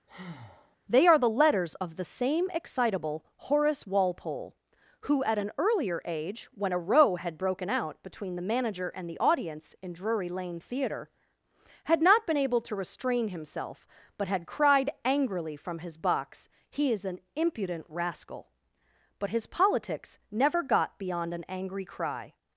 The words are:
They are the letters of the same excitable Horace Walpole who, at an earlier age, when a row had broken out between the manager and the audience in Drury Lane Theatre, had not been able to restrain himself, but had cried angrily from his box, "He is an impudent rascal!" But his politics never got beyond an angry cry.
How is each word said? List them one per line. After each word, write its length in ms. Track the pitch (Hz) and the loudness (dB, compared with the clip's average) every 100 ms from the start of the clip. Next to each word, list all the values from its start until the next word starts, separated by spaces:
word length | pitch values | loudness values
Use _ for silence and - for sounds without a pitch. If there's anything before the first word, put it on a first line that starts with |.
| _ - 185 139 110 - _ _ - | _ -16 -14 -12 -16 -20 _ _ 2
They 160 | 233 349 | 6 8
are 120 | 311 | 8
the 120 | 233 | 4
letters 440 | 220 302 214 170 - | 4 4 4 -2 -4
of 200 | 175 160 | -6 -4
the 80 | |
same 440 | 180 - 247 320 370 | -4 0 0 2 0
excitable 720 | 339 - - 240 190 156 156 _ _ | -4 -4 0 0 0 -2 -6 _ _
Horace 500 | - 294 294 294 - | 0 2 4 0 0
Walpole 680 | 196 185 175 170 135 90 _ _ _ _ _ | 2 2 0 -6 -6 -8 _ _ _ _ _
who, 200 | - 285 | 0 0
at 140 | 240 214 | 2 0
an 140 | 202 - | -2 0
earlier 420 | 370 440 214 170 | 2 2 0 -2
age, 440 | - 160 160 226 - | -4 -4 -4 -8 -14
when 200 | - 196 | -4 -2
a 60 | 180 | 0
row 380 | 170 269 254 175 | 4 6 6 4
had 220 | 170 156 | -4 -2
broken 320 | 185 185 185 | -2 -2 -2
out 320 | 247 160 - | -2 -4 -8
between 320 | - - 190 | -16 -10 -6
the 80 | 180 | -4
manager 460 | 180 240 240 180 180 | -2 0 -2 -2 -6
and 200 | 185 170 | -6 -8
the 100 | 165 | 0
audience 560 | 254 330 175 151 - - | 2 2 -2 -6 -10 -10
in 120 | 180 | -10
Drury 360 | 170 202 220 180 | -6 -2 -2 -2
Lane 300 | 180 180 170 | -4 -6 -8
Theatre, 500 | - 262 247 135 139 _ _ _ _ _ _ - | -6 -4 -2 -4 -10 _ _ _ _ _ _ -16
had 180 | - 320 | 0 4
not 240 | 330 440 - | 6 6 4
been 100 | 294 | 0
able 240 | 269 233 | 2 0
to 120 | - | -2
restrain 540 | 196 185 - 254 247 220 | -4 -4 -4 -2 0 -2
himself, 580 | 175 156 160 120 123 _ - - - | -4 -8 -6 -6 -8 _ -20 -20 -6
but 80 | 185 | -2
had 220 | 190 170 | -2 -4
cried 420 | - 294 277 254 - | 2 4 4 2 -4
angrily 520 | 262 285 262 185 160 147 | 0 2 0 -2 -4 -6
from 220 | - 165 | -6 -6
his 200 | 170 160 | -6 -2
box, 500 | 180 151 139 - - _ _ | 0 0 -2 -10 -12 _ _
"He 240 | - 294 | 0 0
is 140 | 208 190 | 2 -2
an 140 | 175 _ - | -6 _ 0
impudent 500 | 339 240 180 170 - | 0 0 -4 -4 -6
rascal!" 640 | 160 175 156 - 127 - _ _ _ _ _ _ _ | -4 -4 -4 -8 -10 -12 _ _ _ _ _ _ _
But 100 | 196 | -2
his 160 | 226 - | -2 -4
politics 720 | - 403 269 - 160 - - _ | 2 2 2 -2 -8 -8 -16 _
never 320 | 208 285 339 | 0 2 2
got 340 | 262 202 160 _ | 2 2 2 _
beyond 340 | 185 175 170 | -4 -2 -2
an 120 | 170 | -4
angry 400 | - 185 190 196 | -6 -6 -6 -6
cry. 500 | 185 - 160 127 113 _ _ | -8 -6 -6 -4 -10 _ _